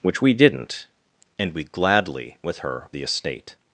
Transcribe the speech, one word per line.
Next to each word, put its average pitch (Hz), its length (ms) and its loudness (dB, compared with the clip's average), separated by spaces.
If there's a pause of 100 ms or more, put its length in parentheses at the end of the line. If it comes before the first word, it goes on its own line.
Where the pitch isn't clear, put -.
Which - 200 0
we 135 120 4
didn't, 113 540 2 (500)
and 92 160 -4
we 80 120 -6
gladly 87 800 0
with 82 140 -4
her 64 320 -8
the 69 120 -8
estate. - 520 -8 (180)